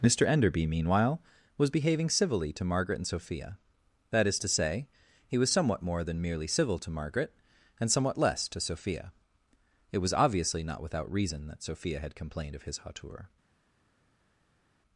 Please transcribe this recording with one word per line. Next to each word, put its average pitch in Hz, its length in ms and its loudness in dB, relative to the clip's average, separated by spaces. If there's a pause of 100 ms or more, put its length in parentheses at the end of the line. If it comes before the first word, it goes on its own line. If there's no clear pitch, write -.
Mister 117 240 6
Enderby, 95 400 4
meanwhile, 90 560 2 (360)
was 143 120 2
behaving 156 400 0
civilly 104 440 0
to - 120 -4
Margaret 90 320 0
and 92 100 -6
Sophia; 85 520 -6 (540)
that 110 140 4
is 101 140 0
to 104 80 -4
say, 92 400 0 (400)
he 123 100 -2
was 127 140 2
somewhat 135 300 2
more 85 220 0
than 82 180 -2
merely 82 260 -2
civil 117 300 2
to - 120 -8
Margaret, 78 460 -4 (440)
and 113 100 0
somewhat 135 260 2
less 135 320 2
to 98 120 -8
Sophia. 90 520 -6 (760)
It 101 80 0
was 90 140 0
obviously 87 500 2
not 80 200 -6
without 80 280 -6
reason 78 380 -2
that - 160 -14
Sophia 78 340 -4
had 76 160 -8
complained 73 400 -8
of 71 100 -12
his - 160 -8
hauteur. - 520 -14 (1600)